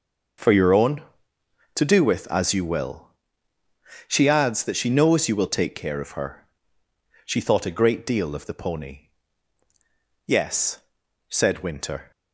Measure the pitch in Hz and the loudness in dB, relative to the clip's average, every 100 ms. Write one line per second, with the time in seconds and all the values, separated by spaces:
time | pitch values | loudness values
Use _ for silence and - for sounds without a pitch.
0 | _ _ _ _ - 101 92 98 120 147 | _ _ _ _ 4 6 6 6 4 -2
1 | - _ _ _ _ _ _ - 147 202 | -12 _ _ _ _ _ _ -4 2 4
2 | 131 87 - 87 92 98 85 82 65 - | 4 0 0 -2 0 -2 -2 -4 -4 -10
3 | _ _ _ _ _ _ _ _ _ - | _ _ _ _ _ _ _ _ _ -20
4 | _ - 143 151 131 110 - 92 120 131 | _ 2 2 4 0 -2 -6 -4 0 2
5 | 160 165 - 104 95 - 87 - 80 71 | 4 4 0 -2 -2 -2 -4 -4 -6 -6
6 | 71 - 69 - _ _ _ _ _ _ | -8 -8 -8 -10 _ _ _ _ _ _
7 | _ _ - 120 - 104 92 85 113 107 | _ _ -6 -4 0 0 0 0 0 0
8 | - 113 80 73 - - 92 82 69 69 | -4 -2 -2 -6 -10 -10 -8 -8 -10 -16
9 | _ _ _ _ _ _ _ _ _ _ | _ _ _ _ _ _ _ _ _ _
10 | _ _ - 113 73 - - - _ _ | _ _ -2 -2 0 -6 -6 -8 _ _
11 | _ _ _ - 104 82 87 73 - 69 | _ _ _ 0 0 0 -8 -8 -10 -10
12 | - _ _ | -14 _ _